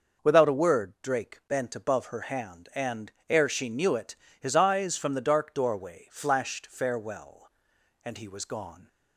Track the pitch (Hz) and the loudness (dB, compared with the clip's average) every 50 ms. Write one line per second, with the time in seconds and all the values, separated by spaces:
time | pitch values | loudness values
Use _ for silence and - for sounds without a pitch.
0 | _ _ _ _ _ 151 151 165 156 147 135 131 165 175 151 120 101 92 - _ | _ _ _ _ _ 6 8 8 8 8 4 2 2 4 2 2 0 -6 -12 _
1 | - 131 131 120 101 _ - - _ _ 143 139 123 113 - 120 _ - 135 123 | -4 -4 -2 -2 -4 _ -18 -20 _ _ -4 -4 -4 -6 -10 -6 _ 0 0 0
2 | - - - 113 95 - 139 131 113 95 87 85 87 - - 139 135 127 117 110 | 0 -4 -10 -10 -8 -6 -6 -6 -8 -8 -14 -20 -20 -10 -8 -6 -4 -4 -6 -8
3 | 107 - _ _ _ _ - 160 147 131 - - 135 120 110 127 175 196 139 113 | -12 -16 _ _ _ _ 4 4 4 2 0 -4 -6 -6 -4 0 0 0 0 0
4 | 101 - - _ _ - - _ - 131 123 160 185 196 196 196 196 180 160 - | -4 -10 -18 _ _ -20 -20 _ -6 2 4 4 4 4 2 0 -2 -4 -6 -4
5 | - 143 139 131 123 147 151 151 151 - _ 139 131 123 107 95 92 90 85 - | -2 -2 -2 0 2 2 2 2 0 -2 _ 0 0 0 0 -4 -8 -12 -16 -18
6 | - _ - - - 143 139 135 120 - - - - - - - 135 127 120 117 | -20 _ -16 -6 0 2 2 2 0 -4 -10 -12 -14 -16 -6 -4 -2 -2 -2 -4
7 | 104 110 101 87 71 71 - - - - _ _ _ _ _ _ _ _ _ _ | -6 -8 -10 -12 -14 -18 -20 -20 -20 -20 _ _ _ _ _ _ _ _ _ _
8 | _ 120 113 98 113 98 92 101 - _ 127 110 98 87 82 90 95 _ _ _ | _ -12 -12 -10 -14 -14 -12 -12 -10 _ -8 -10 -10 -12 -14 -20 -20 _ _ _
9 | _ _ _ | _ _ _